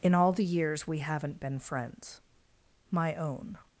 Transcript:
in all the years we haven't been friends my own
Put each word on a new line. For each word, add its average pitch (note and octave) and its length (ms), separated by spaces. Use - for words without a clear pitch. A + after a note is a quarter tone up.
in F3+ 140
all F3+ 160
the F#3 120
years D#3+ 440
we D#3+ 100
haven't D3 420
been C3+ 200
friends - 600
my E3 260
own D#3+ 420